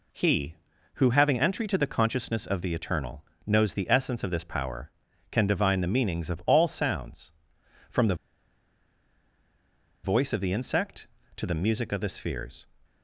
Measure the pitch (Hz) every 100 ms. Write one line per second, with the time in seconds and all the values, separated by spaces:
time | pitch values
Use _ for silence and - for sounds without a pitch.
0 | _ - 175 104 71 - _ _ _ -
1 | 127 131 143 127 151 - 220 175 143 -
2 | 113 127 - 113 - 95 90 82 - 82
3 | 65 73 _ _ - 107 107 - 90 127
4 | - 120 95 87 - - 65 60 - _
5 | _ _ _ - 101 95 98 95 90 120
6 | 110 85 80 85 - 147 165 - 143 82
7 | 57 - - _ _ _ _ - - -
8 | 113 90 _ _ _ _ _ _ _ _
9 | _ _ _ _ _ _ _ _ _ _
10 | - 107 139 98 92 101 127 165 202 -
11 | - _ _ - 87 82 101 110 117 101
12 | 98 - 87 64 58 - - _ _ _